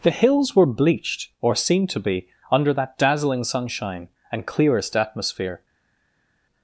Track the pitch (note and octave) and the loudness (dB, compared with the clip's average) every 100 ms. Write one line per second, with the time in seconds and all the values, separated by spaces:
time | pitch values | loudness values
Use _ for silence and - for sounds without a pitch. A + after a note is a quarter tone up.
0 | F3 - B3 C#4+ C4+ G3 D#3+ A2 D3+ C3 | 0 4 4 4 4 4 4 4 2 2
1 | - - - _ A#2+ B2 - F3+ F#3 A2+ | -4 -10 -12 _ 0 0 0 0 0 -2
2 | G2+ F#2 - _ _ C3+ D3 C3+ C3 - | -2 -4 -6 _ _ 0 2 0 -4 0
3 | C#3 D3 D3 B2+ A#2+ B2+ B2 - G#2 F2+ | 0 2 -2 -2 -4 -6 -6 -8 -8 -8
4 | F2 _ _ A2+ - - D3+ A2+ - A2 | -12 _ _ -10 -6 0 2 2 0 -4
5 | A2 A2+ - - F#2 F2 _ _ _ _ | -4 -6 -8 -6 -8 -8 _ _ _ _
6 | _ _ _ _ _ _ | _ _ _ _ _ _